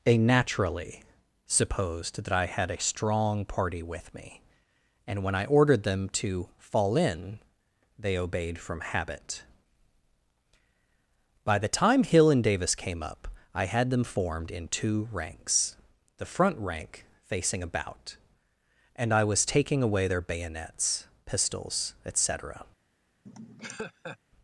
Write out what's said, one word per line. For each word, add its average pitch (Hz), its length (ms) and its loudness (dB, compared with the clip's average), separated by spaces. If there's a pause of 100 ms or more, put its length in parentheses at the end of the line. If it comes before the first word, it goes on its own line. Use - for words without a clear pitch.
They 117 140 6
naturally 110 840 2 (420)
supposed - 760 -2
that 95 100 -2
I 90 140 2
had 92 240 -4
a 87 80 -6
strong 107 680 0
party 87 380 -4
with 82 320 -10
me, - 260 -18 (640)
and 101 180 -4
when 95 120 0
I 95 100 0
ordered 147 380 6
them 95 260 0
to 92 480 -4
"fall 107 400 0
in" 101 420 -2 (600)
they 98 180 0
obeyed 85 400 -4
from 85 240 -10
habit. - 600 -6 (2000)
By 104 160 2
the 104 80 -2
time 240 360 4
Hill 156 280 8
and 127 120 4
Davis 98 300 2
came 85 300 -6
up - 240 -10 (260)
I 95 120 0
had 120 260 0
them 123 140 2
formed 82 440 -4
in 87 200 -10
two 107 440 -2
ranks, - 640 -2 (400)
the 98 100 -8
front 175 320 2
rank 85 460 -8 (220)
facing 92 360 -2
about, - 540 -8 (800)
and 117 160 0
I 110 120 6
was 104 200 2
taking 143 380 2
away 101 260 2
their 90 140 2
bayonets, 85 840 -6 (180)
pistols, - 680 -4 (100)
et - 140 -4
cetera. - 480 -4 (1800)